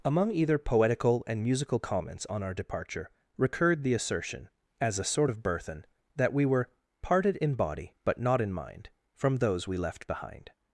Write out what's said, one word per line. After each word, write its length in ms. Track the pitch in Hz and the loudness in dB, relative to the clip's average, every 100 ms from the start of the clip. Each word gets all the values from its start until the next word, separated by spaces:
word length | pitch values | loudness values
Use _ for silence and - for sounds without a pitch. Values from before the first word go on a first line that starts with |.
Among 280 | 143 156 208 | 2 2 2
either 260 | 180 156 147 | 2 2 2
poetical 640 | - 113 110 120 120 120 - | 4 4 4 4 2 2 0
and 160 | 113 | -2
musical 340 | 113 131 143 120 | 0 0 0 -2
comments 480 | - 95 80 90 - | 0 -4 -4 -12 -8
on 140 | 104 | -6
our 120 | 95 | -4
departure 580 | 92 - 85 - 85 78 _ _ - | -6 -6 -6 -6 -10 -10 _ _ 0
recurred 460 | 127 - 170 165 | 0 2 2 2
the 100 | 135 | 2
assertion, 560 | 117 - 92 - - - _ _ _ | 0 0 -4 -4 -12 -16 _ _ _
as 180 | 117 98 | -2 0
a 60 | |
sort 260 | - - 147 | -2 2 0
of 160 | 110 | 0
burthen, 420 | 98 85 - 76 - _ _ - | -2 -2 -6 -12 -16 _ _ -2
that 160 | 127 | 0
we 140 | 139 139 | 2 2
were 240 | 131 123 _ _ _ | 2 0 _ _ _
'parted 340 | - 180 196 185 | 0 2 2 0
in 180 | 151 123 | -2 0
body, 400 | 82 76 85 _ | -2 -2 -12 _
but 140 | - - | -4 0
not 200 | 123 127 | 0 0
in 140 | 104 | 0
mind,' 360 | 90 62 50 - _ _ | -4 -8 -14 -20 _ _
from 240 | _ 139 131 | _ 0 2
those 300 | 120 90 95 | 2 0 -2
we 80 | 92 | -2
left 320 | 85 - - | -2 -6 -8
behind. 440 | - - - - _ _ | -8 -8 -14 -20 _ _